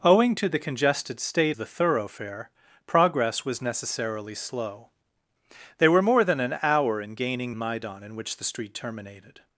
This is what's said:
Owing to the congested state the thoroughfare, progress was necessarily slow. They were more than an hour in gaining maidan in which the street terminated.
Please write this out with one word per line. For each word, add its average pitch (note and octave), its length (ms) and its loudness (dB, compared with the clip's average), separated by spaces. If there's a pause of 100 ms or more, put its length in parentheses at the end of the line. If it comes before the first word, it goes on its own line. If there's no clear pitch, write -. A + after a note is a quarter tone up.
Owing A3 320 6
to G3+ 140 -4
the D#3 80 -2
congested C#3 600 -2
state D#3 360 0
the A2+ 100 -8
thoroughfare, A2 840 -4 (380)
progress D3+ 580 2
was B2+ 160 -6
necessarily A2 720 -6
slow. A2+ 540 -10 (880)
They E3 100 6
were F3 140 8
more A3+ 240 4
than D#3 160 0
an B2 200 -2
hour D3 400 2
in G#2+ 140 -10
gaining B2 400 -4
maidan A2+ 480 -6
in G#2+ 140 -14
which A2 220 -8
the - 60 -12
street G#2+ 280 -8
terminated. G#2 720 -12 (160)